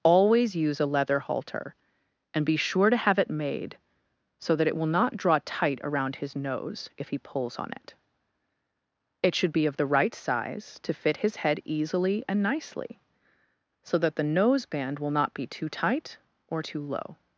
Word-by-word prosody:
Always 200 +6 +7
use 155 -3 0
a 150 - +3
leather 140 0 +2
halter, - - -6 0.6
and 155 - +1
be 160 +1 +2
sure 190 +6 +4
to 245 - +5
have 200 -3 +4
it 195 - +3
made 150 -2 -4 0.6
so 165 - +2
that 160 0 +2
it - - +1
will 160 0 -1
not 175 +10 +2
draw 180 -6 +4
tight 135 -4 0
around 135 -2 -1
his 140 -1 -8
nose 140 -2 -5
if - - -8
he - - -3
pulls 125 -3 -6
on - - -6
it. - - -18 1.3
It 185 - +4
should 180 - +2
be 155 -1 +3
of 145 -2 -4
the 145 - +2
right 140 +11 +3
size 210 - -4
to 165 - -4
fit 150 0 0
his 210 0 -1
head 150 -1 +1
easily 180 +8 -1
and 200 +1 +1
nicely; 315 - -3 0.8
so 175 - +1
that 160 -2 +1
the 155 - 0
nose 205 - +3
band 140 -1 -4
will 145 0 -3
not 145 0 +1
be 135 - -5
too 155 +6 -7
tight 255 - -2 0.3
or 160 -1 -4
too 155 -1 -7
low. 145 -1 -7
155 Hz, 185 wpm, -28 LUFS, 145-195 Hz, 1.3 s, Always